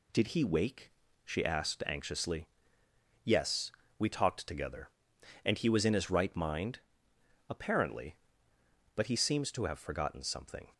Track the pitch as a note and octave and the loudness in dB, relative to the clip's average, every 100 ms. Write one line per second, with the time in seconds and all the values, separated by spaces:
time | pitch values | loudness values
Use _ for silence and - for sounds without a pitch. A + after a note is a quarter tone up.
0 | _ - A2 E3+ A#2+ D#2 - - - _ | _ 2 2 2 2 2 2 -2 -20 _
1 | _ _ - - - D#2 D2 - - D2 | _ _ -4 -2 0 0 -2 -4 -4 -4
2 | - E2+ - E2 - _ _ _ _ _ | -4 -4 -2 -4 -6 _ _ _ _ _
3 | _ _ - G2+ C#2 - - - _ _ | _ _ 2 4 4 -4 -6 -12 _ _
4 | G#2+ - F#2+ - - D2+ C2+ B1 C#2 _ | -2 2 2 2 -10 -6 -6 -8 -16 _
5 | _ _ - - - G#2 A#2 A2 G#2+ G#2 | _ _ -20 -4 0 2 4 4 4 2
6 | F2 F2+ F#2+ F2 D#2+ D2+ G2+ B2+ _ _ | 2 2 2 -2 -2 -2 -4 -8 _ _
7 | _ _ _ _ _ C3 - G#3 E2 A1+ | _ _ _ _ _ -10 -2 0 0 -4
8 | C#2 - _ _ _ _ _ _ _ - | -12 -14 _ _ _ _ _ _ _ -4
9 | A2 A#2+ - D3 C#3 - F#2 D2 - D#2 | 0 0 2 0 -2 -2 -4 -4 -6 -2
10 | D2 C2+ C2 C2 C2 - E2 | -2 -4 -8 -8 -10 -14 -14